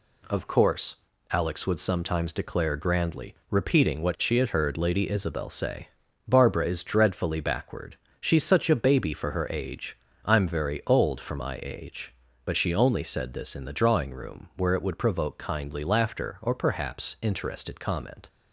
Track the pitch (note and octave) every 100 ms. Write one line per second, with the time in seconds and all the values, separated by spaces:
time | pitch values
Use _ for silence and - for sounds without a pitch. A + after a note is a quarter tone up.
0 | _ _ - G2+ - - G2+ E2 - -
1 | _ _ _ F2 E2 - - F2 - F2
2 | E2 F2 E2+ - - F2+ D#2+ D2 F2 F2
3 | E2+ D#2+ A1 - _ G2+ - D#3+ G#2 C#2+
4 | F2 - - A#2+ B2+ - D2 D2 E2+ F2+
5 | G2 G2+ - C2+ G1+ - A#1+ - - _
6 | _ _ - B2+ B2 E2+ D#2+ F2+ - G#2+
7 | A2 - F2 D#2 D2+ B1 - - - -
8 | _ _ - D#3+ - F#3 - C3+ C3 C#3
9 | E2 D2 D2 D#2+ D2+ D#2 C2+ B1+ - -
10 | _ _ - A2 F2+ E2 D2 D2+ - C3
11 | E2 C2+ - D2 B1+ C2+ C2+ - C#2+ -
12 | - _ _ _ - E2+ F2+ E2+ C3 F#2+
13 | D#2+ - B1+ B1 A1+ C#2+ C2 C#2+ A2+ G2+
14 | C#2 B1+ G#1+ G1+ - - F2+ F2+ F#2+ F2
15 | A#2 F2+ D2+ - - D#2 C#2+ C#2+ D2+ A2
16 | A2+ - A1+ - A#2 B2+ D3+ - C#2 -
17 | - - A2 F#2+ - - - D#2 - D#2+
18 | A1 - - _ _